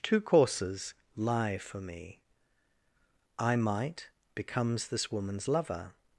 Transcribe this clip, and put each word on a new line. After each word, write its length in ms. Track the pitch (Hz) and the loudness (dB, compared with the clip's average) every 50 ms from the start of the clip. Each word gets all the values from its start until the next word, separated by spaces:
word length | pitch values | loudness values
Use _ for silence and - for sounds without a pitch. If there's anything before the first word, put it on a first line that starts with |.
| - | 2
Two 160 | - 220 214 | 4 2 2
courses 720 | 214 - - 160 135 - - - 98 92 98 98 - - - _ _ _ _ | 4 6 8 8 8 8 4 -4 -4 -4 -4 -6 -8 -12 -12 _ _ _ _
lie 420 | 107 110 117 120 117 113 107 98 | -2 0 2 2 2 2 0 -2
for 220 | 95 - - - 101 | -4 -6 -10 -10 -8
me. 420 | 95 90 85 85 85 87 - _ _ _ _ _ _ _ _ _ _ _ _ _ _ _ _ _ _ _ _ _ _ _ _ | -8 -8 -10 -10 -12 -14 -16 _ _ _ _ _ _ _ _ _ _ _ _ _ _ _ _ _ _ _ _ _ _ _ _
I 180 | - 117 117 123 | -2 0 2 2
might 540 | 120 113 107 101 104 123 151 170 - - - _ _ _ _ _ | 4 2 2 0 0 -2 -4 -6 -10 -16 -18 _ _ _ _ _
becomes 520 | 107 101 - - 127 120 117 117 110 - | -10 -8 -4 -2 -2 0 0 -2 -2 -4
this 240 | - 123 110 - - | -4 -4 -4 -4 -4
woman's 360 | 117 104 98 98 98 98 - | -4 -4 -4 -4 -6 -4 -2
lover. 460 | - 139 165 160 - 90 85 90 90 - _ _ _ _ | 0 0 0 0 -2 -6 -8 -8 -12 -16 _ _ _ _